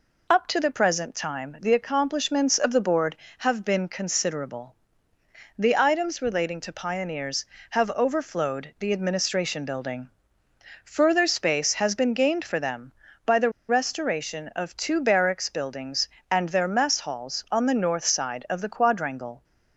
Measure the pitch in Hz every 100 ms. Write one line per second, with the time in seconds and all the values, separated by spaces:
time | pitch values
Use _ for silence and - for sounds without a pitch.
0 | _ _ _ 359 - 339 294 - 202 170
1 | 165 - 160 139 131 147 196 233 - 277
2 | 277 302 - 285 277 - 247 247 190 165
3 | 160 - - - 254 233 202 190 185 -
4 | 190 - 180 156 131 120 127 _ _ _
5 | _ _ _ - - - 220 240 269 311
6 | 349 - 247 185 165 170 - - 175 185
7 | 180 151 139 139 - - - 226 214 -
8 | 254 262 - 175 147 135 147 _ 202 196
9 | 185 185 - 190 175 156 143 131 131 127
10 | 127 _ _ _ _ _ - - - -
11 | 311 339 349 - 170 147 151 - 208 202
12 | 247 233 269 339 - 165 139 120 127 _
13 | - - - 226 240 - - 240 254 -
14 | 294 160 - 156 156 - 170 - - 320
15 | 247 190 185 185 - 160 135 135 135 139
16 | - - _ 185 175 185 180 214 285 -
17 | 156 123 127 - - 220 247 254 180 170
18 | - - 131 123 - 180 208 - 233 208
19 | 151 131 123 120 _ _ _